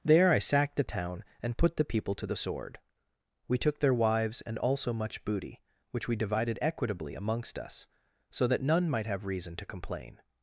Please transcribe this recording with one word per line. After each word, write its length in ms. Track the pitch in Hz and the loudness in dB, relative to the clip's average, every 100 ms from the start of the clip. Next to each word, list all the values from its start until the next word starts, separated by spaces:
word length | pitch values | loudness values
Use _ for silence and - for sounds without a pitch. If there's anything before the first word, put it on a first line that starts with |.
There 280 | 147 160 185 | 6 6 8
I 80 | 127 | 4
sacked 380 | - 143 143 - | 4 2 2 0
the 60 | |
town 400 | 135 107 87 90 - _ | -2 -2 -4 -8 -12 _
and 160 | 120 - | -4 4
put 200 | 170 - | 4 4
the 80 | |
people 300 | 151 110 - | 0 0 0
to 100 | 101 | -4
the 100 | - | -4
sword. 440 | 98 95 73 52 - _ _ _ _ _ _ - | -4 -4 -4 -8 -14 _ _ _ _ _ _ -4
We 100 | 123 | 0
took 220 | 151 - | 0 2
their 140 | 139 | 2
wives 480 | 120 110 110 113 110 | 4 4 2 0 -4
and 160 | - 117 | -8 -2
also 360 | 127 135 - | 0 0 -2
much 300 | 113 110 - | -2 -4 -4
booty, 360 | - 101 67 60 _ _ _ | -2 -2 -4 -14 _ _ _
which 160 | 120 - | -6 -2
we 80 | |
divided 440 | 113 104 107 117 113 | -2 0 0 0 0
equitably 540 | 151 - 117 90 73 | -2 -2 -4 -2 -6
amongst 440 | - 104 117 - 69 | -4 -2 -2 -4 -8
us, 280 | 55 - - _ _ _ _ | -10 -12 -16 _ _ _ _
so 160 | - 123 | -2 0
that 140 | 123 | 2
none 280 | 135 165 175 | 2 2 2
might 180 | 123 107 | 0 -2
have 180 | 98 | -4
reason 320 | 98 92 85 82 | -2 -4 -4 -8
to 80 | |
complain. 540 | - 90 - 85 58 - _ _ | -8 -8 -6 -6 -8 -18 _ _